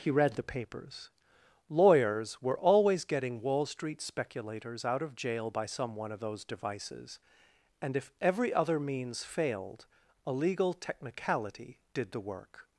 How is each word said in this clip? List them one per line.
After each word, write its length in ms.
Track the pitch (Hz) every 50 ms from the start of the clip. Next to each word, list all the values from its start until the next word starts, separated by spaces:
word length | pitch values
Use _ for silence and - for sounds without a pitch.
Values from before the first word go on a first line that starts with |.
He 80 | - 160
read 240 | 131 147 147 139 120
the 80 | -
papers. 720 | - - - 127 110 _ - - - 139 - - - - _ _ _ _ _ _ _ _ _ _ _ _
Lawyers 720 | 156 160 185 202 170 143 120 104 107 110 113 104 - -
were 160 | 127 127 131
always 480 | - - 175 196 208 202 202 190 170 -
getting 340 | - 156 139 127 123 120 113
Wall 280 | 104 135 135 143 147
Street 340 | 139 - - - 156 156 -
speculators 840 | - - _ - 113 - - 131 107 107 110 110 - 117 120 113 -
out 200 | 123 123 135 160
of 120 | 156 123
jail 360 | - - 123 117 113 110 113
by 160 | - 113 110
some 280 | 101 - - 131 117 110
one 160 | 107 110 107
of 100 | 107 98
those 260 | 113 107 107 98 -
devices; 760 | - 110 98 - 104 101 101 - - 120 120 120 120 - - _ _ _ _ _ _ _ _ _ _ _ _
and 160 | - 139 131
if 120 | 139 - - _ _
every 320 | 180 180 185 220 247 - -
other 260 | - 160 165 165 151
means 440 | 143 139 135 131 127 123 117 - -
failed 600 | - - - 160 139 113 95 95 95 - - - _ _ _ _ _ _ _ _
a 60 | -
legal 400 | 131 131 156 180 190 175 190 185
technicality 1080 | 170 - - - - _ - 120 - - - - 175 135 107 101 - - 117 120 127 _ _ _
did 200 | _ 143 120 95
the 80 | - 120
work. 460 | 95 101 95 92 101 _ - - - _ _